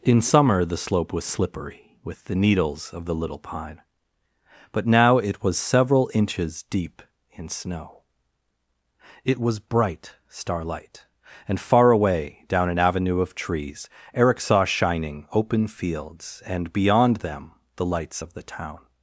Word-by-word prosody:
In 120 Hz, -2 st, +5 dB
summer 120 Hz, -6 st, +5 dB
the 85 Hz, 0 st, -5 dB
slope -, -, -2 dB
was -, -, -4 dB
slippery -, -, -5 dB
with -, -, -12 dB
the -, -, -6 dB
needles 95 Hz, -7 st, +1 dB
of 85 Hz, 0 st, -12 dB
the 85 Hz, -, -3 dB
little 80 Hz, 0 st, -6 dB
pine, -, -, -12 dB, 0.9 s
but -, -, -3 dB
now 120 Hz, +2 st, +7 dB
it 100 Hz, -3 st, -5 dB
was 95 Hz, -3 st, +1 dB
several 130 Hz, +1 st, +3 dB
inches 90 Hz, -6 st, -2 dB
deep 90 Hz, -5 st, -6 dB, 0.3 s
in -, -, -14 dB
snow. 85 Hz, -3 st, -8 dB, 1.2 s
It 130 Hz, -1 st, 0 dB
was 115 Hz, -2 st, -1 dB
bright 110 Hz, -4 st, -2 dB
starlight, 85 Hz, -2 st, -8 dB, 0.4 s
and -, -, -2 dB
far 120 Hz, 0 st, +6 dB
away 95 Hz, -10 st, +1 dB
down 90 Hz, -1 st, +1 dB
an 85 Hz, 0 st, -2 dB
avenue 90 Hz, 0 st, +2 dB
of 90 Hz, -, -4 dB
trees, 75 Hz, -4 st, -7 dB, 0.3 s
Eric 125 Hz, 0 st, +4 dB
saw 100 Hz, -3 st, +4 dB
shining 80 Hz, -5 st, -2 dB
open 110 Hz, 0 st, 0 dB
fields, 80 Hz, -5 st, -8 dB
and 85 Hz, -2 st, -6 dB
beyond 110 Hz, +4 st, +4 dB
them 75 Hz, -5 st, -10 dB, 0.2 s
the 90 Hz, -, -4 dB
lights 85 Hz, -3 st, -4 dB
of 80 Hz, +2 st, -14 dB
the -, -, -13 dB
town. -, -, -12 dB
90 Hz, 150 wpm, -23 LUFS, 85-115 Hz, 1.2 s, now